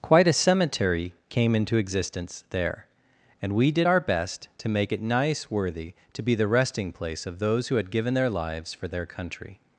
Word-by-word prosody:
Quite 165 +3 +7
a 170 - +7
cemetery 125 - +2 0.2
came 115 -2 +3
into 110 +1 +1
existence 95 -3 -3
there, - - -3 0.6
and 100 0 -3
we 125 +8 +4
did 170 +2 +3
our 180 +1 +6
best 90 - -3
to - - -5
make 105 -1 0
it - - -2
nice 140 +6 0
worthy 90 -5 -4 0.2
to 135 - -7
be 120 -1 +2
the 110 -1 +1
resting 120 -5 +1
place 80 +1 -7
of 90 -1 -9
those 115 +3 0
who - - +1
had 95 -4 -1
given 115 +4 0
their 130 0 +3
lives 80 -5 -5
for - - -8
their 90 -1 -6
country. 90 -1 -11
110 Hz, 195 wpm, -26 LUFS, 90-130 Hz, 0.6 s, Quite